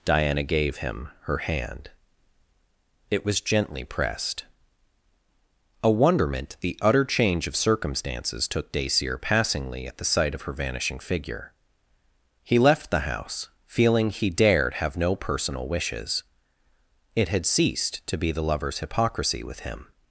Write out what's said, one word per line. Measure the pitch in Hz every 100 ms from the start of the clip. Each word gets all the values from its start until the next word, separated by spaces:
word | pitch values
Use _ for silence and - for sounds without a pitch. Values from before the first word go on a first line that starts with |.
Diana | - 76 73 71
gave | 69 78 73 -
him | 65 52 65 -
her | - 73
hand. | - 78 60 - - - _ _ _ _ _ _ _ _ _ _ _
It | 101
was | 104 101
gently | - 107 101 65
pressed. | 62 - 60 - - - - _ _ _ _ _ _ _ _ _ _ _ _ _
A | 113
wonderment | 110 147 175 76 65 69 -
the | 90 -
utter | 107 131
change | 135 - 110 87 82
of |
circumstances | - 110 110 80 67 69 60 - 57 -
took | - -
Dacier | 73 67 - 67 64
passingly | - 107 110 73 65 64 64
at | -
the |
sight | - - 76
of | 69
her | -
vanishing | 69 67 62 - 67
figure. | - 87 69 58 - _ _ _ _ _ _ _ _ _
He | - 120
left | 131 156 -
the | 82
house, | 69 57 - - - _
feeling | _ - 117 113 110
he | - 104
dared | 87 107 85 64
have | - 78 87
no | 87
personal | 95 - 71 - 67 64
wishes. | 80 - 57 53 - _ _ _ _ _ _ _ _ _
It | - 92
had | 98
ceased | - - 160 - - - -
to | 80
be | 82
the | 80
lover's | 80 76 71 -
hypocrisy | - - 113 - 73 58
with | 58 -
him. | - 55 62 _ _